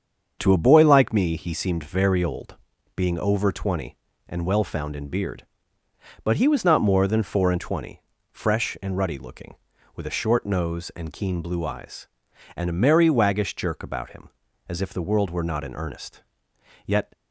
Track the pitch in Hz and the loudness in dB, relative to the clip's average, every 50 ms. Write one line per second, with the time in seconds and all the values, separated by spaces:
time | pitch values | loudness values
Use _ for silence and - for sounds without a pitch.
0 | _ _ _ _ _ _ _ _ - 95 98 87 80 123 147 156 160 151 143 139 | _ _ _ _ _ _ _ _ 2 4 4 6 6 8 8 8 8 8 8 6
1 | 127 - 107 107 92 85 82 82 - 87 82 - - 92 87 82 78 - - 92 | 6 4 2 0 2 0 -2 -2 -4 -6 -6 -4 -2 -2 -2 -2 -4 -4 -2 0
2 | 98 98 92 90 87 80 65 67 - - - - _ _ _ _ _ _ _ - | 2 2 2 2 0 -2 -4 -6 -10 -14 -20 -20 _ _ _ _ _ _ _ -2
3 | 90 90 87 85 - 101 101 98 101 101 92 - - 104 90 78 - - - _ | -2 0 0 0 0 0 0 2 2 0 0 0 -2 -2 -2 -2 -4 -8 -14 _
4 | _ _ _ _ _ - 85 87 85 87 98 107 101 - - 80 76 76 73 71 | _ _ _ _ _ -8 -6 -4 -2 0 0 0 0 -2 -4 -6 -6 -4 -6 -8
5 | 71 71 73 98 95 73 53 - _ _ _ _ _ _ _ _ _ _ _ _ | -8 -6 -4 -4 -4 -4 -8 -12 _ _ _ _ _ _ _ _ _ _ _ _
6 | _ - - - - 107 113 143 240 294 311 247 - 180 160 104 92 101 95 95 | _ -20 -20 -6 -2 -2 0 2 2 2 2 2 4 4 4 4 4 4 4 4
7 | 95 95 107 110 104 - - 101 92 90 90 87 - - 95 78 62 - 90 _ | 2 2 0 -2 -2 0 0 2 2 2 0 0 -2 -4 -6 -6 -6 -10 -14 _
8 | _ _ _ _ _ _ _ - - 110 107 113 - - - - - 98 92 92 | _ _ _ _ _ _ _ -4 0 0 0 0 -2 -6 -8 -8 -6 -4 -2 -2
9 | 98 87 76 67 65 60 - - - - - _ _ _ _ _ _ _ _ - | -2 -2 -4 -8 -10 -14 -14 -16 -16 -18 -18 _ _ _ _ _ _ _ _ -8
10 | 78 73 - - - 110 117 120 - 104 98 90 85 85 85 85 85 - - - | -8 -6 -6 -4 0 0 0 0 2 0 0 0 0 -2 -4 -6 -8 -10 -10 -10
11 | 85 80 - - 101 95 90 85 80 85 90 85 82 73 62 64 - - - - | -10 -10 -6 -4 -4 -2 -2 -4 -4 -4 -4 -4 -4 -6 -6 -10 -14 -16 -18 -20
12 | - _ _ _ _ _ _ _ - - - - 87 87 85 87 107 143 156 170 | -20 _ _ _ _ _ _ _ -20 -14 -8 -4 -2 -2 0 2 4 4 6 6
13 | 170 165 147 120 107 101 98 101 98 - - - - 87 78 _ - 71 65 62 | 4 4 4 4 2 2 2 0 -4 -4 -6 -4 -4 -4 -4 _ -8 -8 -6 -8
14 | 58 - - 50 - - _ _ _ _ _ _ _ - 90 85 95 - - 98 | -8 -10 -14 -20 -20 -20 _ _ _ _ _ _ _ -8 -4 -4 -4 -4 -4 -6
15 | 82 87 107 107 101 87 85 87 82 85 78 73 71 67 57 - 80 78 - - | -2 0 0 0 0 0 -2 -4 -2 -2 -4 -4 -6 -6 -6 -6 -6 -6 -8 -10
16 | - - - - _ _ _ _ _ _ _ _ _ _ - _ _ - 101 104 | -14 -18 -18 -20 _ _ _ _ _ _ _ _ _ _ -20 _ _ 0 0 0
17 | - _ - _ _ _ | 0 _ -18 _ _ _